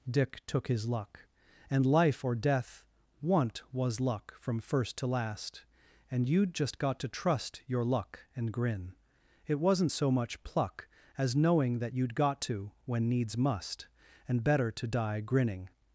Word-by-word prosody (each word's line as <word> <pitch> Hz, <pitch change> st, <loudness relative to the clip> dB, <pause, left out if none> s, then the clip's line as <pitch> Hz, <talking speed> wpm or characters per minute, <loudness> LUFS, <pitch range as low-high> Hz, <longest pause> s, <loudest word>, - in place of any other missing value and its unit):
Dick 130 Hz, +1 st, +1 dB
took 140 Hz, -, -1 dB
his 115 Hz, -4 st, 0 dB
luck. 115 Hz, -4 st, -5 dB, 0.4 s
And, 135 Hz, -1 st, +4 dB
life 145 Hz, -1 st, +5 dB
or 125 Hz, -, +1 dB
death, 125 Hz, +2 st, 0 dB, 0.4 s
'want 150 Hz, -, +2 dB
was 130 Hz, -2 st, -1 dB
luck 125 Hz, -5 st, -2 dB
From 120 Hz, -3 st, -3 dB
first 120 Hz, 0 st, -1 dB
to 130 Hz, -, -2 dB
last; 115 Hz, -5 st, -3 dB, 0.5 s
and 125 Hz, -1 st, 0 dB
you'd 180 Hz, +4 st, +3 dB
just 145 Hz, -7 st, -1 dB
got 135 Hz, -2 st, 0 dB
to -, -, -3 dB
trust 135 Hz, -, -1 dB
Your 125 Hz, -3 st, 0 dB
luck 125 Hz, -6 st, -2 dB
and 115 Hz, -3 st, -3 dB
grin. 105 Hz, -5 st, -3 dB, 0.5 s
It 150 Hz, -1 st, 0 dB
wasn't 185 Hz, -2 st, +4 dB
so 140 Hz, +1 st, +1 dB
much 125 Hz, -3 st, 0 dB
pluck -, -, -3 dB, 0.3 s
As 135 Hz, -2 st, +1 dB
knowing 150 Hz, -6 st, +4 dB
that 120 Hz, +1 st, -4 dB
you'd 130 Hz, -2 st, -1 dB
got 140 Hz, +1 st, +2 dB
to, 105 Hz, -4 st, -4 dB
when 115 Hz, -2 st, 0 dB
needs 120 Hz, -2 st, 0 dB
must, 125 Hz, -, -1 dB, 0.4 s
And 120 Hz, -2 st, +1 dB
better 145 Hz, -6 st, +4 dB
to 120 Hz, -, -6 dB
die 110 Hz, -3 st, -1 dB
grinning... 110 Hz, -6 st, 0 dB
125 Hz, 165 wpm, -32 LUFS, 115-140 Hz, 0.5 s, life